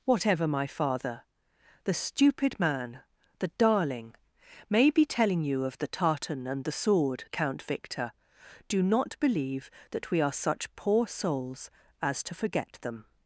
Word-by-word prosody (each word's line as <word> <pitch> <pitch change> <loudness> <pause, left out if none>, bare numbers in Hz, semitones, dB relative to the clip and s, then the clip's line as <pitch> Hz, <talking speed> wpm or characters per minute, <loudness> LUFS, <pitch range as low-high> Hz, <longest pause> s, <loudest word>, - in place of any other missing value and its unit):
Whatever 205 -9 +3
my 140 -2 0
father, 130 -4 -3 0.6
the - - +1
stupid 280 -3 +3
man, 130 -7 -1 0.4
the 185 - -1
darling, 145 - +2 0.5
may 240 +8 +7
be 310 +1 +6
telling 210 - +2
you 135 -2 0
of 130 - -5
the - - -3
tartan 155 -6 -1
and 135 0 -4
the 155 - -3
sword, 150 - +2
Count - - -2
Victor, - - -5 0.6
do 195 -2 +2
not 220 +8 +2
believe 140 - 0 0.2
that 220 - -6
we 170 - +4
are 145 -2 +2
such 150 +2 -2
poor 215 +3 +2
souls 130 -7 -4 0.3
as 140 -2 0
to 175 - -7
forget 220 +4 -3
them. 115 -3 -8
155 Hz, 150 wpm, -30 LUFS, 135-210 Hz, 0.6 s, may